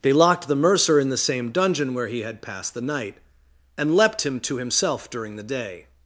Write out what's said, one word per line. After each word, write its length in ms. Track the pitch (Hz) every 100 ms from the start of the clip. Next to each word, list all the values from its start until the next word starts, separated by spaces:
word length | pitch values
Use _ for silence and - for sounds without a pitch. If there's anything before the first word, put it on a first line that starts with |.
They 120 | 143
locked 340 | 143 170 175 131
the 80 |
mercer 440 | 139 165 196 - 147
in 100 | 135
the 80 | 127
same 340 | - 127 120
dungeon 420 | 175 190 147 135
where 140 | 123 113
he 140 | 117
had 200 | 110 110
passed 320 | - 95 -
the 80 | 120
night, 360 | 127 143 104 - _ _ _ _ _ -
and 180 | 151
leapt 300 | 175 214 -
him 140 | 143 127
to 160 | - 131
himself 520 | 123 - 180 127 -
during 260 | 123 110
the 80 | 107
day. 420 | 107 131 110 87 - _